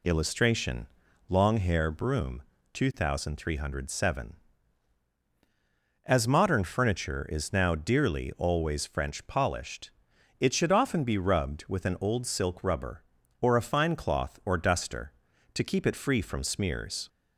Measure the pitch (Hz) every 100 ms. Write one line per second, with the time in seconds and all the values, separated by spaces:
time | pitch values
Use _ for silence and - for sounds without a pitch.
0 | 87 82 78 - 120 117 - 60 - _
1 | _ _ - 92 101 113 90 85 80 78
2 | 120 135 67 62 - _ _ - 131 -
3 | 78 69 - 76 - 73 71 69 69 -
4 | 98 76 55 - _ _ _ _ _ _
5 | _ _ _ _ _ _ _ _ _ _
6 | - 131 113 147 202 131 87 - 123 90
7 | - 69 - 78 - 98 90 82 78 131
8 | 131 69 67 - 87 85 80 73 - -
9 | 73 - - 135 131 62 - - - _
10 | _ _ _ _ 131 - 165 196 269 -
11 | 120 104 92 87 69 76 - 95 98 90
12 | 101 123 127 - 92 92 95 76 64 -
13 | _ _ _ _ 123 120 - 147 165 156
14 | - 71 65 - - 90 92 87 - 58
15 | 60 _ _ _ _ - 123 190 - -
16 | - 127 - 69 65 - 95 60 53 -
17 | - _ _